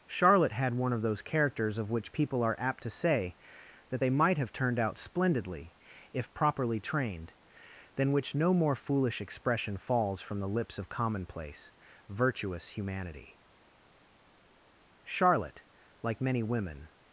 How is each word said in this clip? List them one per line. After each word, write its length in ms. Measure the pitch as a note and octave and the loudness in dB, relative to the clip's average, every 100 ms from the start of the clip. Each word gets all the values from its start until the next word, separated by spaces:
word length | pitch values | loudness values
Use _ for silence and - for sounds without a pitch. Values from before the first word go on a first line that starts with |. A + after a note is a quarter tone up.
Charlotte 460 | - - F3+ G3 C#3+ | -10 4 6 8 6
had 240 | G#2+ C3 | 2 0
one 180 | A#2+ B2+ | 2 0
of 80 | A#2+ | 2
those 200 | A2 G#2+ | 0 -2
characters 560 | - D#3 D3 - A2 G#2+ | -2 2 2 2 0 0
of 140 | G#2 | -2
which 220 | A#2 - | -2 -2
people 300 | - D3 B2+ | -2 0 2
are 120 | A2+ - | 0 0
apt 260 | B2+ - | -2 -4
to 60 | A#2 | -8
say 480 | - E3+ C3 F#2 - - - - - - | -2 2 2 0 -8 -20 -20 -20 -20 -8
that 120 | B2+ | -2
they 120 | B2+ | 2
might 260 | C3+ E3+ D3 | 4 4 2
have 160 | B2 | -2
turned 260 | - B2+ A#2+ | 0 0 2
out 200 | A2 - | 0 -2
splendidly, 800 | - F3 F#3 C3+ F#2 E2 E2 - - - - | -6 0 2 2 -2 -8 -10 -18 -20 -20 -8
if 200 | B2+ - | -6 -6
properly 460 | - D3+ C#3+ A#2+ A2+ | 0 0 0 -2 -2
trained, 520 | - D3+ A#2+ E2+ E2 - - - - - - | -2 -2 -2 -6 -12 -16 -20 -20 -20 -20 -10
than 180 | - C3+ | -2 2
which 220 | C#3+ C3+ | 2 0
no 180 | C#3 E3+ | 0 4
more 220 | F#3 D#3 | 4 2
foolish 460 | C3 - C#3 B2+ - | 0 0 2 2 -2
expression 560 | G2 - - A#2 - G2 | -8 -4 -2 0 -2 -6
falls 440 | - B2 G#2 F#2+ | -2 0 0 -4
from 180 | - G2+ | -6 -4
the 100 | G2 | -2
lips 300 | G#2+ A2+ - | -2 -4 -8
of 100 | F#2 | -8
commonplace, 840 | - A2+ G#2 F2 E2+ D#2 C#2+ - - - - - | -2 -2 -2 -6 -10 -10 -12 -16 -20 -20 -20 -12
virtuous 600 | G2+ B2+ - G2+ F2 - | 0 0 0 -4 -4 -6
humanity. 720 | - G2 F#2+ F2 D2 - - - - - - - - - _ - _ _ _ - _ - - | -6 -6 -6 -8 -10 -18 -20 -20 -20 -20 -20 -20 -20 -20 _ -20 _ _ _ -20 _ -20 -20
Charlotte, 600 | - - F3+ B2 D#2 - - - - - | -10 2 4 4 0 -10 -20 -20 -20 -6
like 180 | A#2 A2 | -4 -2
many 220 | C3 B2+ | 0 0
women 480 | G#2+ A#2+ F#2 C#2+ D#2 - _ | 0 -2 -2 -8 -16 -20 _